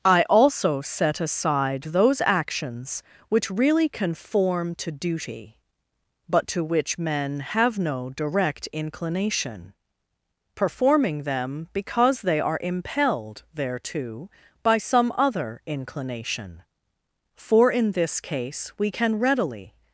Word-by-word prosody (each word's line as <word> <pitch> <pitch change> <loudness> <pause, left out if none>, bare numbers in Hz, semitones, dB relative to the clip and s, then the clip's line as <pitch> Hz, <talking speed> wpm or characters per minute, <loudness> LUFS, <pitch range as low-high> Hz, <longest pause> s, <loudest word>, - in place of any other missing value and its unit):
I 185 -2 +7
also 215 - +5
set 150 +2 -1
aside 140 -4 0
those 200 - +3
actions 135 -9 -1 0.3
which 225 -2 +1
really 300 +10 +4
conform 180 - -1
to 170 - -6
duty, 145 -8 -6 0.7
but - - +2
to 175 - -2
which 160 -1 0
men 145 -4 -3
have 225 - +1
no 140 -9 -3
direct 150 +4 -1
inclination, 155 - -3 0.8
performing 235 - +2
them 140 +2 -4
because 240 +6 +2
they 170 -6 +1
are 160 +1 0
impelled 180 - -2
thereto 135 - -6 0.3
by 225 0 +5
some 240 +2 +3
other 185 - 0
inclination. 125 - -6 0.7
For 230 +3 +5
in 235 -4 +1
this 170 -4 -1
case 135 -2 -6
we 205 0 0
can 220 +1 0
readily 155 - 0
165 Hz, 110 wpm, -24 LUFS, 140-210 Hz, 0.8 s, I